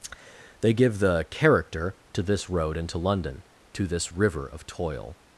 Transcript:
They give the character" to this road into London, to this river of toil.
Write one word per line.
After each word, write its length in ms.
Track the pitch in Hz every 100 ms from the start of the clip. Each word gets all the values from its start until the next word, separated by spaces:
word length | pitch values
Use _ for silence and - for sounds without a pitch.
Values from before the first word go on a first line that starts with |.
| - - - - - -
They 140 | 110
give 260 | 113 127 104
the 260 | 98 85 80
character" 680 | - 156 104 - 82 90 - _
to 80 | -
this 280 | 95 101 -
road 260 | 90 78
into 220 | 82 82 87
London, 480 | 90 101 78 65 - _ _
to 140 | - 95
this 260 | 87 -
river 360 | 85 104 73 69
of 180 | 87
toil. 540 | - - 85 65 53 - _